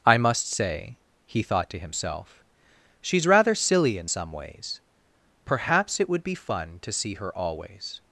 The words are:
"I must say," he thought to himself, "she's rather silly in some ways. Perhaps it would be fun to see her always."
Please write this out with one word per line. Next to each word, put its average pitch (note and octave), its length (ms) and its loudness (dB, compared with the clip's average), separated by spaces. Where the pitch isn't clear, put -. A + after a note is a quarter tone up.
"I A#2 120 10
must A#2+ 320 2
say," F#2+ 480 -4
he A2+ 180 -2
thought F#2 280 -2
to F#2+ 80 -10
himself, E2 680 -8
"she's E3+ 280 0
rather G#3+ 260 6
silly D#3 440 2
in E2+ 120 -8
some E2+ 240 -6
ways. - 500 -12
Perhaps D#3+ 540 0
it F#3 100 2
would F3 140 -2
be F#3 120 -6
fun E2+ 460 -6
to A2 100 -8
see G2+ 240 -4
her F#2+ 200 -8
always." F2 760 -6